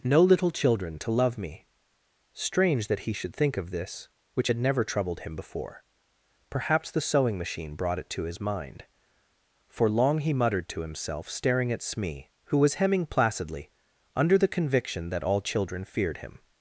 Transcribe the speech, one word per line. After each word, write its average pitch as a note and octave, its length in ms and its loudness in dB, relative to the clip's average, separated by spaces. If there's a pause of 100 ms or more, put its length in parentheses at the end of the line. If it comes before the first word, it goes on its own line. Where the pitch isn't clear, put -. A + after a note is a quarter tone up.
"No C#3+ 200 6
little F#3 260 6
children G2+ 500 0
to - 120 -4
love A#2+ 260 2
me!" E2 300 -10 (680)
Strange D#3+ 540 2
that G#2 140 0
he A2 120 -2
should - 220 -6
think D3 240 0
of F2 120 -6
this, F2 380 -6 (260)
which B2 140 0
had A#2 140 0
never B2+ 260 0
troubled F2+ 360 -2
him E2 140 -8
before; - 500 -10 (680)
perhaps - 400 0
the - 100 -2
sewing B2 380 2
machine D#2+ 360 -8
brought F2 220 -2
it E2 140 -8
to F#2 120 -4
his E2 160 -6
mind. F#2+ 460 -6 (840)
For A2+ 220 0
long C3 300 2
he D3 160 0
muttered A2 340 0
to - 120 -6
himself, D#2+ 500 -8
staring B2+ 420 0
at G#2+ 80 -4
Smee, D#2+ 480 -6 (160)
who D3 140 0
was C#3+ 160 4
hemming F#3+ 320 0
placidly, E2 640 -2 (440)
under E3+ 220 4
the F#3+ 100 4
conviction C3 640 -2
that F2 140 -4
all G2 180 2
children F#2+ 420 -2
feared F2+ 360 -2
him. - 220 -14 (200)